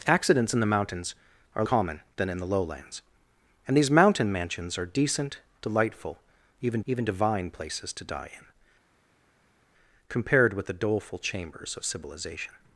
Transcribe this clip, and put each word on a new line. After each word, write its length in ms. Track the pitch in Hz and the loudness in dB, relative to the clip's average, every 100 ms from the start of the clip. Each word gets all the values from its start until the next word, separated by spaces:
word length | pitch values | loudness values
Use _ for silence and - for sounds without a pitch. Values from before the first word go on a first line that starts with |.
| - | 4
Accidents 480 | 175 - 143 113 | 2 6 4 4
in 60 | 120 | 2
the 60 | 107 | 2
mountains 480 | 104 101 90 87 - _ _ _ | 2 0 -4 -10 -12 _ _ _
are 100 | - | -4
common 380 | 110 120 90 78 _ - | 0 2 0 -6 _ -4
than 120 | 95 | -4
in 80 | 90 | -4
the 80 | |
lowlands, 560 | 90 98 85 69 - - _ _ _ _ _ _ - | -2 -2 -2 -8 -14 -18 _ _ _ _ _ _ 2
and 80 | |
these 140 | 139 139 | 2 6
mountain 420 | 151 202 202 110 | 8 6 6 0
mansions 460 | 95 87 - 87 - | 0 -2 -6 -6 -6
are 80 | |
decent, 540 | 90 135 143 - 143 - _ _ | -4 0 0 0 -4 -8 _ _
delightful, 580 | - 107 110 - 80 - _ _ _ _ | -2 2 2 -2 -12 -12 _ _ _ _
even 220 | 123 113 104 | -4 -2 -2
even 200 | 123 110 | -2 -2
divine, 440 | 95 107 104 90 | 0 0 0 -4
places 440 | - 78 - - | -8 -10 -10 -10
to 100 | - | -12
die 260 | 92 71 67 | -10 -10 -10
in, 100 | - - _ _ _ _ _ _ _ _ _ _ _ _ _ _ _ _ | -18 -20 _ _ _ _ _ _ _ _ _ _ _ _ _ _ _ _
compared 420 | 123 - 139 117 | -4 2 6 6
with 140 | 101 98 | 2 -6
the 80 | |
doleful 440 | 95 107 107 - - | -4 0 0 -2 -8
chambers 600 | - 95 85 - - - | -6 -6 -10 -12 -12 -8
of 80 | - | -8
civilization. 680 | - 76 78 82 82 - - _ | -8 -10 -10 -10 -10 -12 -14 _